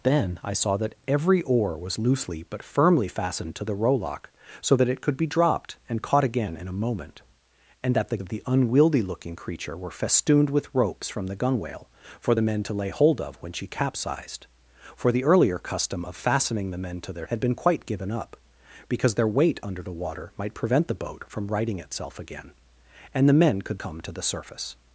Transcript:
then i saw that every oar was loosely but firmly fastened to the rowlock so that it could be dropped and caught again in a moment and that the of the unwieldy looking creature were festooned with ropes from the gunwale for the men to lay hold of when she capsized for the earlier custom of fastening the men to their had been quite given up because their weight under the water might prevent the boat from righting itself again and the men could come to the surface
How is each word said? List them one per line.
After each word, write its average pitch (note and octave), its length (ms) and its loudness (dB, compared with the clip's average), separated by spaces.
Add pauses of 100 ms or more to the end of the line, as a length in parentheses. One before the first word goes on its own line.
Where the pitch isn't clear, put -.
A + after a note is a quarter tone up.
then B2+ 400 2
i G2+ 100 -4
saw G2+ 240 0
that A2 180 -4 (120)
every E3 360 4
oar G#2+ 340 0
was F2+ 220 -8
loosely A2 500 0
but - 140 -10
firmly D3 440 2
fastened - 480 -6
to G#2 100 -6
the G#2 100 -4
rowlock G2+ 540 -2 (300)
so - 160 4
that A#2+ 140 2
it B2 120 -4
could C3+ 160 -2
be D#3+ 100 0
dropped D#3+ 500 0 (100)
and A2+ 140 -2
caught C#3+ 220 2
again A2+ 340 -2
in F2 100 -10
a F#2+ 160 -4
moment A2+ 380 -6 (640)
and B2 120 2
that A2+ 140 0
the G#2+ 120 -2
of F#2+ 80 -10
the A2 160 -6
unwieldy C3 560 4
looking F2 340 -6
creature E2 440 -8
were F2+ 100 -8
festooned D3 600 4
with C#3+ 240 -2
ropes A2+ 340 0
from F#2+ 160 -6
the F#2+ 100 -4
gunwale G2 540 -2 (320)
for A#2+ 140 4
the A2+ 100 4
men G#2+ 220 0
to - 80 -6
lay G2+ 160 -2
hold C#3+ 320 4
of D2 160 -8
when F2 160 -12
she - 160 -8
capsized - 800 -6 (480)
for B2 160 2
the B2 100 4
earlier C3+ 380 4
custom F2+ 440 -4
of E2 120 -10
fastening A#2 540 0
the F2+ 80 -6
men F2+ 220 -6
to - 120 -10
their E2 160 -8
had A2 140 -2
been B2 140 2
quite - 300 0
given G2 240 -4
up - 280 -6 (500)
because A#2+ 280 2
their A2+ 120 2
weight C3+ 360 2
under F#2 200 -6
the F2+ 80 -8
water E2+ 460 -8
might G#2 180 -6
prevent B2+ 320 2
the - 80 -2
boat D#2 320 -8
from G#2 200 -6
righting G#2 340 -2
itself - 400 -10
again D2 320 -14 (600)
and C3+ 140 4
the C#3+ 140 8
men A2+ 200 4
could F#2+ 200 -6
come E2 240 -8
to - 100 -10
the F2 100 -8
surface - 540 -8 (200)